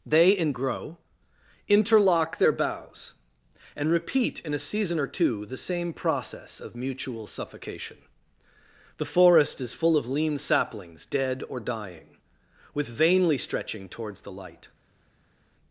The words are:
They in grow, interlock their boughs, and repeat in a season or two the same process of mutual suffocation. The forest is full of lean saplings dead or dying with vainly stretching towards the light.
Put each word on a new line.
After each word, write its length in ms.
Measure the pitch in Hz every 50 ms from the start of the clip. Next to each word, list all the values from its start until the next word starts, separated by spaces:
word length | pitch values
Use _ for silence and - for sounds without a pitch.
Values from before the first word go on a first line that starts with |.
| _
They 260 | 123 151 160 170 185
in 220 | 202 190 170 151
grow, 460 | 127 120 135 131 110 95 98 139 170 _ _ _ _ _ _ _ _ _ _ _ _ _ _ -
interlock 680 | 208 208 214 - 226 214 202 190 175 165 160 156 - -
their 140 | 196 156
boughs, 640 | 139 123 147 135 110 90 - - - - - - - _ _ _ _ _ _ _ _ _ - - _
and 160 | - 147 156
repeat 500 | 170 165 170 - - 269 240 156 - -
in 140 | - 160 147
a 40 | 143
season 400 | - - - 214 214 156 170 160
or 100 | 143 -
two 380 | - - 175 143 117 101 107
the 100 | 104 131
same 360 | 127 - - 180 175 175 175
process 680 | 151 - - 170 147 131 120 - - 90 - - - -
of 160 | - 110 95
mutual 500 | 120 127 135 131 127 - 135 120 113 107
suffocation. 720 | 101 - - 113 - - 110 - 110 90 82 - - - - _ _ _ _ _ _ _ _ _ _ _ _ _ _ _ _ _ _ _ -
The 60 | 151
forest 560 | - - 180 180 180 175 160 147 143 - -
is 140 | 131 117 -
full 220 | - 160 170 165
of 120 | 147 117 120
lean 300 | 135 147 160 156 151 135
saplings 640 | - - 160 139 123 - - 104 92 85 82 78 -
dead 380 | _ - 135 135 131 131 131 - -
or 120 | 139 123
dying 500 | 107 123 120 110 104 95 87 80 73 - - _ _ _ _ _ _ _ _ _ - -
with 160 | _ 147 143 117
vainly 500 | 117 110 156 170 185 185 185 170 147 127
stretching 500 | - - - 113 104 - - 101 98 92
towards 320 | - - 113 107 101 -
the 120 | - 101
light. 360 | 92 98 95 87 80 _ - - _ _ _ _ _ _ _ _ _ _ _ _ _ _ _ _ _ _ _ _